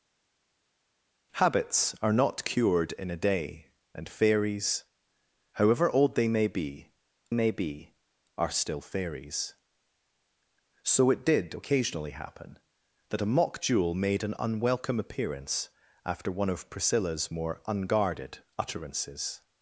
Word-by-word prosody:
Habits 475 -1 +3
are 110 -1 +3
not 130 +5 +2
cured 85 -8 +2
in 95 - -8
a 85 - -5
day, 90 -4 -2 0.3
and - - -10
fairies 105 -2 +2 0.7
however 115 +12 +4
old 140 +2 +4
they 115 -1 +3
may 110 -1 +3
be 80 -5 -7 0.4
may 115 -1 +3
be 80 -4 -6 0.4
are - - 0
still 75 - 0
fairies; 75 -5 -5 1.3
so 130 0 +6
it - - +1
did 160 -1 +2
occasionally 110 - -1
happen - - -14 0.5
that - - -3
a - - 0
mock - - +2
jewel 85 -1 +2
made 100 +3 0
an 105 0 -2
unwelcome 120 +2 0
appearance 70 -8 -3 0.4
after - - -4
one 95 +1 -1
of 90 -5 -5
Priscilla's 85 -9 0
more 80 0 -5
unguarded 100 -3 -1 0.2
utterances. 70 0 -4
100 Hz, 120 wpm, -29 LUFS, 80-115 Hz, 1.3 s, so